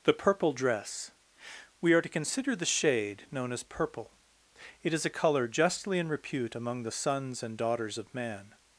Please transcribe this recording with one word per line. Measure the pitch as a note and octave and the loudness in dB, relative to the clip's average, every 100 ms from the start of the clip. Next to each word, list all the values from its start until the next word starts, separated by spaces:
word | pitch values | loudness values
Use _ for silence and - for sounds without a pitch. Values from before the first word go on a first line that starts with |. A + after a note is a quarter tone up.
THE | - | 4
PURPLE | D3+ G3 G3 E3+ | 4 4 4 0
DRESS | B2+ B2+ G#2+ - - - _ _ _ - - - _ | 2 0 0 -4 -10 -12 _ _ _ -18 -18 -20 _
We | E3+ | 6
are | E3 | 6
to | D#3+ | 4
consider | E3 D3+ - C4+ G#3+ | -4 -2 -2 -2 -2
the | |
shade | - - E3 A#2+ G#2 G2+ - | 0 2 4 2 0 -8 -8
known | C#3 B2 | -6 -4
as | A#2+ | -6
purple. | - - D#3+ - G#2+ _ _ _ _ - - - | -8 -4 -4 -4 -14 _ _ _ _ -20 -20 -6
It | E3+ | -2
is | D#3+ | 0
a | D3+ | -2
color | - E3 C#3+ A#2+ | 2 4 4 2
justly | D3+ E3+ - G#3 F3+ | 4 4 2 -2 -2
in | E3 | 0
repute | D3 - C#3 A2+ A#2+ | -4 -4 -4 -4 -4
among | A#2+ B2 | -6 -4
the | A2+ | -6
sons | - D3+ C#3 C3 B2 | -4 -2 -2 -4 -8
and | A#2 A2 | -8 -2
daughters | A#2 A#2 A2 A2 | 0 0 -2 -6
of | G#2 | -8
man. | B2+ A#2+ G2+ G2+ - _ | -8 -6 -8 -12 -20 _